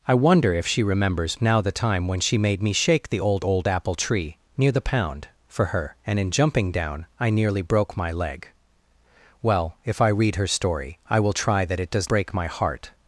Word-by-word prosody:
I 130 - +5
wonder 155 - +6
if 85 0 -2
she 120 - +1
remembers 95 -5 0
now 110 -1 +4
the 100 -1 -2
time 95 -5 -1
when 95 0 -2
she 95 +7 +2
made 105 -2 0
me 105 -2 +1
shake 160 - +3
the 115 - -2
old 100 -1 0
old 95 +1 0
apple 90 -1 -1
tree, 85 -4 -2 0.2
near 135 +1 +4
the - - +1
pound, 70 +2 -3 0.2
for - - -1
her, - - -5
and 105 -1 -1
in 95 -2 -1
jumping 130 - +2
down, 80 -2 -5
I 120 -2 +1
nearly 105 -2 +1
broke 105 +3 0
my 85 -3 -2
leg. 85 0 -6 0.9
Well, 90 -7 0
if 110 - -4
I 115 - +6
read 105 -1 +2
her 100 -1 -1
story, 80 -4 -2
I 110 - +3
will 105 -1 +2
try 100 -4 +1
that 90 +1 -4
it 90 - -5
does 100 -5 -1
break 105 -4 0
my - - -2
heart. - - -4
100 Hz, 215 wpm, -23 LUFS, 90-110 Hz, 0.9 s, wonder